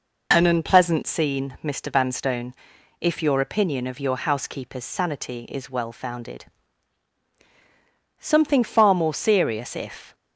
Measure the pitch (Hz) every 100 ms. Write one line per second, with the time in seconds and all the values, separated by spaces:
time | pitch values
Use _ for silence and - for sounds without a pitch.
0 | _ _ _ 165 175 170 - 185 170 160
1 | - - 151 139 135 - 151 139 143 135
2 | 131 123 135 123 120 - - - _ _
3 | 170 - 151 135 135 - 190 135 127 127
4 | 139 127 - 143 - 139 127 127 - -
5 | 180 147 - 123 117 135 131 127 117 -
6 | 123 120 117 123 - _ _ _ _ _
7 | _ _ _ _ _ _ _ _ _ _
8 | _ _ - 311 311 269 233 - 214 185
9 | 160 151 - 202 147 110 - - 113 -
10 | - _ _